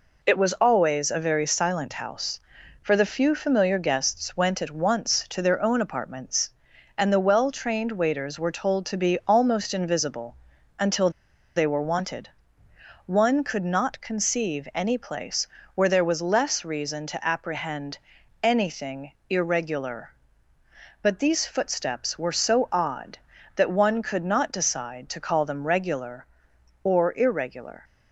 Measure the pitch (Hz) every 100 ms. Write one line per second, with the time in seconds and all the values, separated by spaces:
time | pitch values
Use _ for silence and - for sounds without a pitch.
0 | _ _ - 190 190 - 240 220 160 147
1 | 143 165 165 156 151 - 175 180 127 -
2 | 117 - - - _ - - - - 202
3 | 202 - 277 302 302 247 185 190 160 135
4 | - - - - 180 185 156 151 180 226
5 | - - - - 180 180 220 240 202 131
6 | - 131 127 - - _ _ - _ -
7 | 202 196 190 208 269 - 247 220 226 208
8 | 165 143 139 147 170 - 196 190 185 190
9 | 180 180 - 220 254 220 - 190 170 170
10 | 151 123 117 - - _ _ - 202 196
11 | 185 - _ _ _ - 156 147 151 175
12 | 185 120 - _ _ _ - - - -
13 | - 185 226 285 277 214 180 185 247 -
14 | - 220 - 247 208 147 143 160 196 247
15 | - 147 - - - - - - 190 185
16 | 170 160 175 214 285 - 165 151 147 151
17 | 151 160 160 165 - 156 165 151 143 -
18 | _ _ _ _ 226 240 185 - 139 135
19 | 143 _ _ 185 170 170 160 147 131 117
20 | - _ _ _ _ _ _ - - _
21 | 208 190 294 320 - - - - 143 120
22 | - - 170 160 - 233 - 180 160 127
23 | - - _ - - - 185 185 208 226
24 | 220 196 175 220 285 196 160 139 120 127
25 | 127 160 - 165 147 143 147 180 180 139
26 | 123 123 - _ _ _ _ _ 190 180
27 | 170 - 254 170 131 127 - - - _
28 | _